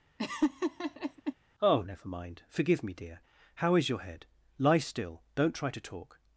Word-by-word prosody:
"Oh, 200 - +6
never 95 -1 -12
mind. 85 -1 -10
Forgive 165 -4 +2
me, 95 -4 -5
dear. 85 0 -14 0.3
How 170 +1 +4
is 145 -6 +5
your 115 -7 -2
head? 85 -3 -13 0.3
Lie 150 +5 +7
still; 85 - -5
don't - - +3
try - - -2
to - - -8
talk." - - -13
100 Hz, 150 wpm, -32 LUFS, -, 0.3 s, Lie